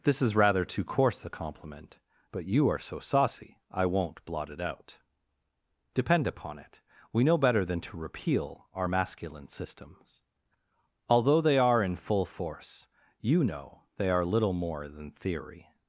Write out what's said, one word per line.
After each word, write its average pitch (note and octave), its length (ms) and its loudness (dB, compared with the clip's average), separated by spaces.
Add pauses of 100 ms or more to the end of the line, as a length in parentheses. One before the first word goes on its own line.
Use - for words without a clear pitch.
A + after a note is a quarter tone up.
This C#3+ 180 2
is A2+ 140 2
rather G2+ 300 6
too F2+ 220 -4
coarse - 400 0
a - 40 -8
compliment, D2+ 680 -12 (320)
but F2 140 -6
you A#2 240 2
are D#2 100 0
so - 200 -8
saucy, - 600 -2 (120)
I F#2 160 0
won't F2+ 400 -2
blot D2+ 240 -6
it D2+ 100 -12
out. - 380 -8 (960)
Depend C#3+ 320 2
upon D2+ 320 -6
it, - 220 -20 (320)
we A#2 100 4
know D#3+ 160 4
better A#2+ 260 4
than F2 160 -2
to - 160 -12
repeal D#2+ 760 -4
our F#2 140 -2
masculine E2 640 -2
systems. - 760 -14 (840)
Although B2 320 6
they D3 180 4
are B2 220 4
in F2+ 140 0
full G2 300 0
force, - 640 -10 (320)
you D3+ 240 2
know D2 380 -6 (120)
they F#2+ 160 0
are F2+ 140 4
little G2+ 280 2
more E2 360 -4
than D2 240 -12
theory. D#2 560 -6 (200)